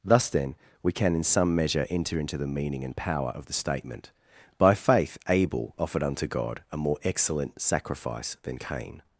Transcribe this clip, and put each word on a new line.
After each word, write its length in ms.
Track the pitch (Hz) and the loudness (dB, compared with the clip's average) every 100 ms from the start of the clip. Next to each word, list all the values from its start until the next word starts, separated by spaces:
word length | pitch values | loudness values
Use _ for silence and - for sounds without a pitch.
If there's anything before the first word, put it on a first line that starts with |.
Thus, 260 | 95 117 - | 6 4 6
then, 260 | 78 67 - _ _ | -2 -2 -6 _ _
we 80 | 90 | -2
can 240 | - 95 | 2 2
in 80 | 82 | 2
some 320 | 82 98 87 | 2 2 4
measure 300 | 85 78 78 69 | 2 2 0 0
enter 300 | 87 80 82 | -2 -2 -4
into 180 | 73 71 | -4 -4
the 100 | 69 | -4
meaning 360 | 71 71 67 | -4 -4 -4
and 140 | 65 - | -6 -6
power 340 | - 78 64 | -4 -2 -4
of 160 | - - | -8 -8
the 80 | |
statement, 580 | - - 69 62 58 - _ _ - - _ | -6 -4 -4 -6 -14 -16 _ _ -20 -20 _
"By 160 | 95 | 6
faith 440 | 107 - 123 - - - | 6 4 4 2 -6 2
Abel 460 | 92 92 60 55 - | 2 4 0 -6 -4
offered 260 | 82 76 | -2 0
unto 220 | 71 69 73 | -2 -2 -4
God 360 | 67 57 58 _ | -2 -4 -8 _
a 60 | 76 | -4
more 200 | 73 73 | -2 0
excellent 560 | 92 - - 76 69 - | -2 -2 -2 -2 -4 -4
sacrifice 760 | - 80 - 69 - 57 - - | -2 -2 -2 -6 -6 -8 -10 -10
than 140 | - 64 | -10 -10
Cain." 460 | - 67 55 - _ | -6 -8 -8 -16 _